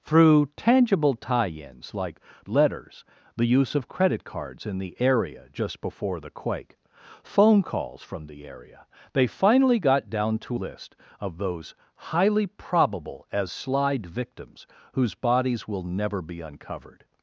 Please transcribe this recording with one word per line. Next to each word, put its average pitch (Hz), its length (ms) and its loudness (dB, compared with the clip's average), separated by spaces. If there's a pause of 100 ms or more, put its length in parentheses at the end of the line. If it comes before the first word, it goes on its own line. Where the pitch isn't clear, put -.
Through 156 540 6
tangible 208 560 4
tie 120 340 0
ins, 71 460 -12
like 92 260 -4 (300)
letters, 104 560 0 (320)
the 120 100 2
use 127 280 2
of 139 140 -2
credit 156 360 0
cards 71 420 -10
in 98 120 -4
the 95 200 -8
area 95 540 0
just - 280 -6
before 95 400 -6
the 73 100 -14
quake, - 460 -8 (460)
phone 208 400 4
calls 69 400 -6
from 80 240 -10
the 73 200 -14
area, 65 400 -18 (260)
they 135 140 4
finally 247 520 4
got 135 320 0
down 110 280 0
to 120 220 -6
list 85 380 -10 (240)
of 90 180 -6
those 90 360 -6 (220)
highly 202 500 0
probable 95 880 -2
as 101 200 -2
slide 135 560 -2
victims 87 600 -10 (280)
whose 123 200 0
bodies 123 540 0
will 98 160 -4
never 95 380 -2
be 85 200 -10
uncovered. 76 600 -14 (200)